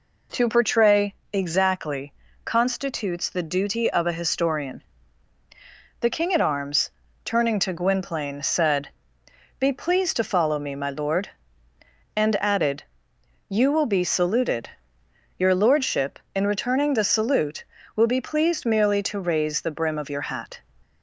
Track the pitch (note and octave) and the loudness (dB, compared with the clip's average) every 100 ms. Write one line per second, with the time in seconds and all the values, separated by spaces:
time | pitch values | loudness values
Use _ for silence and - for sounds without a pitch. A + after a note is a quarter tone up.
0 | _ _ _ - A#3+ A#3+ A3+ A3+ G#3+ G#3 | _ _ _ -2 2 2 2 4 6 4
1 | G3+ - _ G3 F3+ E3+ F#3+ F#3 G3+ C#3 | 2 -6 _ -4 0 2 2 0 -4 -6
2 | C#3+ _ - - - A3+ B3 - C#4 - | -8 _ -20 -16 -2 0 0 -2 -6 -4
3 | G3 F3 - F#3 D#3+ F3+ G3 A#3 A#3 F3+ | -4 -4 -4 -4 -2 -2 -2 -2 0 0
4 | E3 E3 E3+ - E3+ D#3 C#3 D#3 _ _ | -2 -2 -4 0 0 0 -4 -10 _ _
5 | _ _ _ _ _ - - - - _ | _ _ _ _ _ -20 -20 -20 -20 _
6 | A#3 - F4 F4 F3 C#3+ C#3+ C#3+ - _ | -2 0 0 2 2 0 -2 -4 -4 _
7 | _ _ - A#3 A#3 G#3+ F#3+ F3 F#3 F#3+ | _ _ -2 0 2 0 -2 0 0 0
8 | F#3 D#3+ C#3+ C#3+ C#3 - D#3 C#3+ C#3+ _ | -2 -4 -4 -6 -4 0 2 2 -2 _
9 | _ _ - _ _ _ C4+ C4+ - F#4 | _ _ -20 _ _ _ 0 0 0 0
10 | F#4 - G#3+ F3+ D#3 D3+ D3 C#3 C#3+ C#3 | 0 -2 0 0 2 0 -2 -4 -6 -2
11 | D3 E3+ G#3 _ _ _ _ _ - _ | 0 0 -2 _ _ _ _ _ -20 _
12 | _ - G#3+ G#3 G#3 G3+ D3+ C#3 - _ | _ 0 0 2 0 2 0 -2 -12 _
13 | _ _ _ _ _ G3 C4+ D4+ C#4 G3 | _ _ _ _ _ 0 2 2 2 0
14 | F3+ - F3+ A3+ A3 A#2+ - - _ _ | 0 0 2 2 0 -2 -6 -20 _ _
15 | _ _ _ _ F#3 F#3 G#3+ D4 C4 D#3 | _ _ _ _ 2 4 4 4 2 -2
16 | C3+ - _ G3 G3+ G3+ B3 C4 D4 B3+ | -2 -6 _ -2 0 -2 -2 0 2 0
17 | G#3 - A3+ C4 D3 - - - - - | 0 0 2 0 0 -6 -18 -20 -10 0
18 | A3 B3+ - D4+ E4 E4+ A#3 A3 G#3 G3+ | 2 2 0 0 2 0 0 2 4 2
19 | G3 G3+ F3 D#3+ D#3 D3+ E3 D3 D#3+ D3+ | -2 -4 0 0 0 -2 -6 -2 -2 -2
20 | C#3+ C#3+ C#3 B2+ A#2 - _ _ _ _ | -4 -6 -6 -8 -10 -18 _ _ _ _